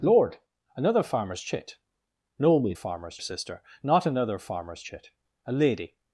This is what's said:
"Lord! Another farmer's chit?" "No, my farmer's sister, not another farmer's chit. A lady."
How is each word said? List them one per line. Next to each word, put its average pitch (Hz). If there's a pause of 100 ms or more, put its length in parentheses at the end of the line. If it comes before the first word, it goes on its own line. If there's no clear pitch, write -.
"Lord! 202 (360)
Another 202
farmer's 98
chit?" - (640)
"No, 156
my 110
farmer's 85
sister, - (200)
not 165
another 123
farmer's 85
chit. - (340)
A 127
lady." 123 (160)